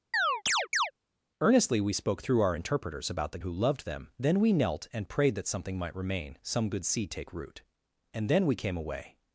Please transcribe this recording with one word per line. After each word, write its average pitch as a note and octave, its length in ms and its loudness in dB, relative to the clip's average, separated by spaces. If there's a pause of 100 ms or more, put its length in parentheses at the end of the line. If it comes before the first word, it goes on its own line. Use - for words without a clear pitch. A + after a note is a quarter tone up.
(1400)
Earnestly E3 400 6
we G2+ 120 2
spoke - 300 -2
through B2 180 4
our F#2 140 4
interpreters D#2+ 560 -4
about D#2 220 -2
the F2+ 80 -10
Who F#2 120 -4
loved A#2 340 0
them, C#2 320 -8
then D#3 220 2
we A3 120 4
knelt G#2 400 2
and G#2+ 160 -6
prayed C#3+ 280 2
that F#2+ 120 -4
something F#2+ 300 -4
might E2+ 160 -4
remain, F#2 480 -4
some A2+ 260 -2
good F#2+ 160 -2
seed A2 260 -2
take - 220 -8
root. D#2+ 300 -10 (500)
And G#2+ 160 -2
then F3 180 4
we C#3 100 2
came F#2 200 -4
away. D2+ 400 -6 (180)